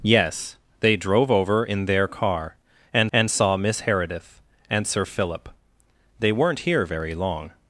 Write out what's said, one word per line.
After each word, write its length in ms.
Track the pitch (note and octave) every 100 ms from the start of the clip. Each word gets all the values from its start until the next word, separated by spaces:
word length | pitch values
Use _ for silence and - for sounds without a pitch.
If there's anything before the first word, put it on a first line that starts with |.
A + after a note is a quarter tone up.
"Yes. 560 | G#2+ A2+ E2 - - - _ _
They 180 | A2+ G#2
drove 320 | F#2+ G#2 C3+
over 360 | G#2 F#2+ G#2+
in 240 | A2 G2+ G2
their 200 | G2 G2
car, 500 | - G#2 E2+ D#2+ _ _ _ _
and 200 | A#2 A2
and 200 | A#2+ A2
saw 260 | - G2+ G2
Miss 260 | G#2 A2+
Heredith 580 | - G2 F2 E2+ - _ _ _ _
and 160 | G#2+ G#2
Sir 180 | -
Philip. 440 | F#2+ - F#2 E2 - - _ _ _ _ _ _
They 140 | G#2+
weren't 280 | A2 E3+ D3
here 260 | - E3 E2+
very 280 | D#2+ D#2+
long." 380 | E2 F#2 D#2 D2+ _